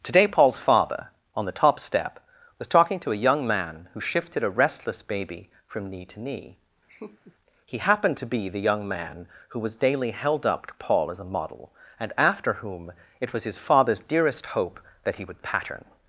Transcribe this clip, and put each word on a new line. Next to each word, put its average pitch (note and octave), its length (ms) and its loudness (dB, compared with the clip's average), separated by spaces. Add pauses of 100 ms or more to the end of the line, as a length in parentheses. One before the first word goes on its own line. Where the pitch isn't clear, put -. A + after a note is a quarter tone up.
Today F#3 240 6
Paul's C#3+ 300 6
father, - 540 2 (240)
on G#2+ 100 -2
the F#2+ 60 -4
top C#3+ 280 4
step, - 400 -4 (380)
was A#2+ 100 -8
talking E3+ 340 4
to B2+ 100 -4
a G#2+ 140 -2
young C3+ 200 4
man F2+ 480 -2
who G#2+ 80 -10
shifted - 420 -2
a G#2+ 60 0
restless A2+ 540 0
baby G2 460 -6 (180)
from G2 240 -8
knee F2+ 140 -10
to - 140 -16
knee. A#2 360 -10 (1080)
He A#2+ 140 -8
happened G3+ 400 2
to B2+ 80 -6
be A2+ 220 -4
the G2 120 -6
young G#2 260 0
man E2+ 400 -8 (220)
who B2 100 -8
was A2 160 -4
daily C3 380 0
held C#3+ 340 -2
up F2+ 200 -2
to - 120 -18
Paul E2+ 320 0
as F#2 80 -8
a F#2 120 -10
model, - 420 -6 (260)
and A2 180 -6
after D3+ 380 2
whom F2 380 -10 (260)
it B2 140 -4
was A2+ 100 -4
his G#2 160 -6
father's B2 400 4
dearest D#3 480 0
hope F#2 320 -4 (240)
that G2 140 -2
he G2+ 80 -10
would - 180 -16
pattern. - 420 -6 (240)